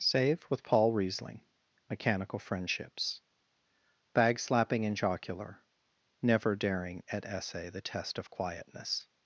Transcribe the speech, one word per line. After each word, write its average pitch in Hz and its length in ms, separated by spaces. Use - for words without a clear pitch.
Save 139 460
with 135 140
Paul 113 300
Riesling, 95 500
mechanical 104 520
friendships - 800
bag 117 240
slapping 117 440
and 107 140
jocular, 95 640
never 113 320
daring 95 560
at 104 120
essay 92 460
the 95 120
test - 360
of - 140
quietness. - 760